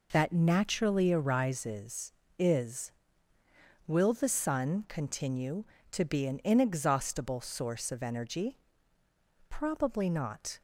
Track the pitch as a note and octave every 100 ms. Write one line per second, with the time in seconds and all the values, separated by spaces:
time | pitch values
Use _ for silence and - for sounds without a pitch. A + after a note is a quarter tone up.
0 | _ D#3 D#3 E3+ E3 F3 G#3 - G#3+ G3
1 | F3+ E3+ C#3 B2+ C3 C3 A#2+ G#2 G#2+ -
2 | - _ _ - F3+ D3 A#2+ B2 - _
3 | _ _ _ _ _ _ - _ - D#3+
4 | G3+ A#3 C4+ - - C3+ C3 F#3+ G#3 -
5 | C#3+ - C#3 B2+ B2+ F3 A3 - - -
6 | D#3+ D3 C3+ C3+ F#3+ A#3 B3+ E3+ D3 C3+
7 | - - C3 B2 - - A#2+ A2+ - A#2+
8 | B2 A#2+ A#2 E3 A3+ - _ _ _ _
9 | _ _ _ _ - - D4+ D#4 C#4 G#3+
10 | F#3 E3 A#2+ - - -